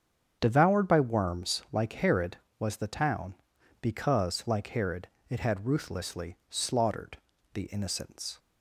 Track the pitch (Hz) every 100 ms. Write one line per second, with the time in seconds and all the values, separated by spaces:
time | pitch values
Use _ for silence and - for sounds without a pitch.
0 | _ _ _ _ 120 127 175 202 190 165
1 | 123 113 90 87 92 - - 110 113 -
2 | 190 107 87 - _ _ 110 - 104 -
3 | 151 107 92 - _ _ _ _ 113 -
4 | - 127 90 - - 107 - 123 95 85
5 | - _ _ 120 127 98 110 147 - 92
6 | - 87 85 - _ - - 123 113 -
7 | - - _ _ _ - 98 101 95 -
8 | - - - - _ _